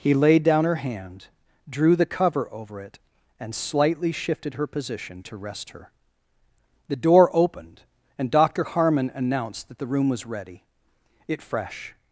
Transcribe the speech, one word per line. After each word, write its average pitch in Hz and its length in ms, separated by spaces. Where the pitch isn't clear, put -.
He 143 140
laid 156 260
down 156 240
her 165 120
hand, 98 500
drew 151 260
the 165 120
cover 151 440
over 107 300
it, 101 160
and 110 140
slightly 156 580
shifted - 440
her 147 100
position 117 560
to 104 160
rest 101 320
her. - 220
The 147 80
door 165 380
opened, 120 500
and 131 140
Doctor 151 320
Harmon 156 500
announced 127 540
that 120 100
the 143 80
room 135 240
was 123 160
ready. 98 380
It 156 160
fresh. - 540